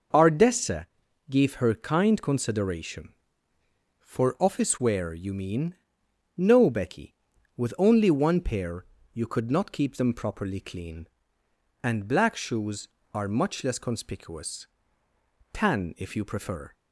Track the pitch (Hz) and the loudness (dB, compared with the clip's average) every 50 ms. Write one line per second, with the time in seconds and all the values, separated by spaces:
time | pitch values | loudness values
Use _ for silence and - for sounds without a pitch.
0 | _ _ - 151 160 165 156 151 214 254 240 - - - 92 80 87 _ _ _ | _ _ 6 6 6 6 8 6 4 4 4 0 -4 -4 -4 -4 -6 _ _ _
1 | _ _ _ _ _ - 131 135 139 131 - - 127 113 107 - - - 151 165 | _ _ _ _ _ 0 2 2 2 2 0 0 2 2 2 0 -2 -2 0 2
2 | 196 220 220 196 - - 139 127 - - 107 107 101 92 87 82 82 - - 80 | 4 4 2 2 0 -2 -2 0 -2 -2 -2 -2 -2 -2 -4 -6 -8 -10 -12 -14
3 | 76 - _ _ _ _ _ _ _ _ _ _ _ _ _ _ _ _ _ _ | -14 -16 _ _ _ _ _ _ _ _ _ _ _ _ _ _ _ _ _ _
4 | _ - - - 127 127 - _ 180 196 - - 233 - - - 127 117 104 95 | _ -12 -2 2 2 2 2 _ 0 0 2 0 -2 -2 0 0 2 0 2 0
5 | 87 82 82 85 90 98 98 98 95 95 104 123 156 175 180 _ _ _ _ _ | -2 -4 -6 -6 -6 -6 -6 -4 -4 -4 -2 -2 -4 -4 -6 _ _ _ _ _
6 | _ _ _ _ _ _ _ - 180 202 240 254 233 156 117 107 90 - - 73 | _ _ _ _ _ _ _ -2 4 6 6 6 6 4 2 -2 -4 -6 -8 -16
7 | 67 - _ _ _ _ _ _ _ _ _ - 123 117 - - 185 214 233 226 | -16 -18 _ _ _ _ _ _ _ _ _ -4 -4 -4 0 4 6 6 6 6
8 | 214 190 156 135 143 156 175 175 175 - 113 98 90 85 85 90 - _ _ _ | 6 4 4 4 4 2 2 2 0 -2 -2 -2 -4 -4 -8 -10 -12 _ _ _
9 | _ _ _ 117 113 - - 123 113 117 135 175 202 - - - 147 131 - - | _ _ _ -6 -6 -2 -2 -4 -2 0 0 0 -2 -2 -2 -4 -4 -4 -2 -2
10 | 127 123 117 - - 107 - - 101 95 98 95 _ - - 92 85 85 80 82 | -2 -2 0 -2 -6 -8 -6 -6 -6 -6 -6 -8 _ -10 -12 -10 -10 -10 -12 -12
11 | 82 _ _ _ _ _ _ _ _ _ _ _ _ _ _ _ - 120 113 107 | -14 _ _ _ _ _ _ _ _ _ _ _ _ _ _ _ -4 -2 -2 -2
12 | 98 104 131 175 226 226 - - - - 123 110 104 104 104 - - _ _ _ | -2 0 2 2 2 0 -2 -6 -6 -4 -4 -4 -2 -4 -6 -8 -12 _ _ _
13 | _ _ - 107 104 101 104 123 180 202 - - - 131 120 - - 127 117 - | _ _ -6 -6 -4 -2 0 0 0 -2 -4 -6 -6 -6 -6 -4 -4 -6 -6 -6
14 | - - 98 - - - 82 78 - - - - - _ _ _ _ _ _ _ | -8 -10 -12 -12 -12 -14 -14 -10 -10 -10 -12 -12 -16 _ _ _ _ _ _ _
15 | _ _ _ _ _ _ _ _ _ _ - - 220 208 151 101 90 80 - - | _ _ _ _ _ _ _ _ _ _ -6 -2 0 0 2 0 -2 -6 -8 -10
16 | 95 - - 110 101 - - 101 - - 95 76 67 - _ _ _ _ | -12 -6 -6 -6 -6 -4 -6 -8 -6 -6 -8 -8 -10 -16 _ _ _ _